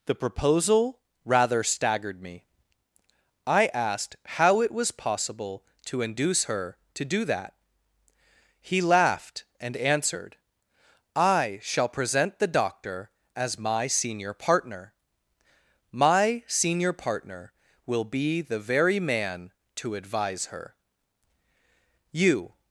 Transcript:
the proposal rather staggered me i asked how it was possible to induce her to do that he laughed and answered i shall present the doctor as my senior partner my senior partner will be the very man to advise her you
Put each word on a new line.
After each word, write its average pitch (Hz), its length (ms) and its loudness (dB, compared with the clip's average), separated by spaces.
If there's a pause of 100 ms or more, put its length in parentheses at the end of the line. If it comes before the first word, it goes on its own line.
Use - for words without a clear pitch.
the 131 100 -2
proposal 170 840 2 (260)
rather 120 360 4
staggered 104 600 -2
me 87 220 -14 (1000)
i 185 220 2
asked 110 480 -4 (240)
how 185 200 6
it 233 120 0
was 233 180 -2
possible 107 760 -6 (220)
to 127 160 -4
induce 123 440 -2
her 95 320 -6 (180)
to 143 100 -6
do 190 200 -2
that 95 280 -4 (1040)
he 185 220 -2
laughed 170 640 2 (140)
and 123 180 -8
answered 127 600 -2 (800)
i 156 460 2
shall - 260 0
present 135 520 0
the 202 100 2
doctor 104 600 -2 (240)
as 117 240 -4
my 110 260 0
senior 107 480 -4
partner 110 600 -2 (960)
my 190 560 2
senior 175 460 0
partner 95 600 -6 (320)
will 117 200 0
be 147 360 -2
the 117 180 -4
very 147 400 2
man 101 520 -2 (240)
to 113 180 -6
advise 98 520 -4
her 82 300 -14 (1400)
you 151 440 2 (140)